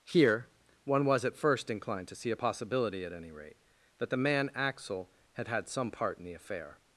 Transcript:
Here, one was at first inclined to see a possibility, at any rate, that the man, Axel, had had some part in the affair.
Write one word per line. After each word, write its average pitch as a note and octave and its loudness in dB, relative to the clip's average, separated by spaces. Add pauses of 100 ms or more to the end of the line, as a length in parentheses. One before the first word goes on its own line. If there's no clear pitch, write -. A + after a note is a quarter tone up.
Here, B2 6 (360)
one C#3 2
was C3+ 4
at B2 -2
first C#3 2
inclined G2+ -4
to G2 -12
see A#2 -4
a A2 2
possibility, G#2+ 0
at E2+ -6
any E2 -12
rate, D2+ -16 (400)
that A#2+ -2
the C3 0
man, C#3 2
Axel, C3 -4 (240)
had A#2 -6
had A2 -2
some B2 -2
part G2 -4
in F2 -14
the F2 -10
affair. E2 -10 (200)